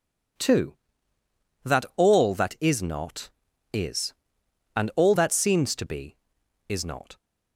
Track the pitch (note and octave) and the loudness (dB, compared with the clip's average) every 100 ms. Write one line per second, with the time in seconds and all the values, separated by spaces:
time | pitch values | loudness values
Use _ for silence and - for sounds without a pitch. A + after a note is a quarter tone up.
0 | _ _ _ _ - G#3+ D#2+ _ _ _ | _ _ _ _ 2 2 0 _ _ _
1 | _ _ _ _ _ _ B2+ C3+ - - | _ _ _ _ _ _ -2 -2 -2 2
2 | F#3 G#3 A2 F#2 F#2 - D#3+ B2+ F2+ D2 | 4 6 4 0 -4 0 -2 0 -4 -6
3 | E2+ - - _ _ _ _ A2 D#2+ A1+ | -8 -12 -18 _ _ _ _ -6 -4 -6
4 | - _ _ _ _ _ _ A2 G#2+ - | -8 _ _ _ _ _ _ -4 -2 2
5 | F#3 G3 E3 - G3+ F#3 C3 - E2+ D2 | 2 4 0 0 0 2 0 -4 -8 -10
6 | C#2 _ _ _ _ _ - G2 E2 C2+ | -12 _ _ _ _ _ -8 -8 -6 -12
7 | - - _ _ _ | -14 -20 _ _ _